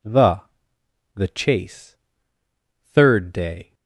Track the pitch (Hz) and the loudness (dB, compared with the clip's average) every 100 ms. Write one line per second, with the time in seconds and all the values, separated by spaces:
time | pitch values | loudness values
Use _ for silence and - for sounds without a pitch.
0 | 107 123 110 - _ _ _ _ _ _ | -2 2 2 0 _ _ _ _ _ _
1 | _ 98 95 - - 113 71 - - _ | _ -6 -6 -4 -2 -2 -6 -20 -20 _
2 | _ _ _ _ _ _ _ _ _ - | _ _ _ _ _ _ _ _ _ 2
3 | 143 110 90 90 85 85 - _ | 4 2 -4 -8 -8 -10 -18 _